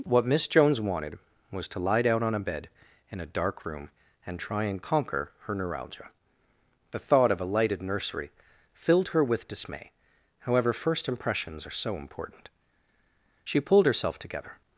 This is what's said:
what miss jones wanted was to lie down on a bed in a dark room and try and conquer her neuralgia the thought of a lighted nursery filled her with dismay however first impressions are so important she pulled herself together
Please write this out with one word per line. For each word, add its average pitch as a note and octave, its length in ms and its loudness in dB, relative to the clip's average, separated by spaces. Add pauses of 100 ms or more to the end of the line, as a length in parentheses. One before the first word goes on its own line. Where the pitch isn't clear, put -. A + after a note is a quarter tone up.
what A#2+ 220 4
miss C3+ 220 2
jones D3 340 6
wanted E2 380 -4 (320)
was F#2 180 -6
to - 100 -6
lie G2 220 2
down A#2 220 2
on A2+ 100 0
a G#2+ 60 -2
bed E2 300 -6 (420)
in G2+ 80 -8
a E2+ 60 -8
dark F2 400 -2
room D2 240 -8 (360)
and F2+ 140 -6
try G#2+ 240 -4
and G2 200 -4
conquer F#2 600 -2
her G#2 140 -6
neuralgia D#2+ 560 -8 (800)
the A2+ 80 -4
thought B2+ 320 6
of F2 80 -2
a F#2 40 -2
lighted G2+ 380 0
nursery F#2 480 -4 (420)
filled F3+ 360 2
her D#3+ 160 2
with A#2 240 -2
dismay - 420 -12 (500)
however A#2+ 320 2
first - 360 -2
impressions G2+ 580 -4
are - 40 -12
so G#2+ 260 -4
important - 520 -12 (960)
she - 160 -2
pulled F#3+ 280 6
herself - 320 0
together - 400 -12 (180)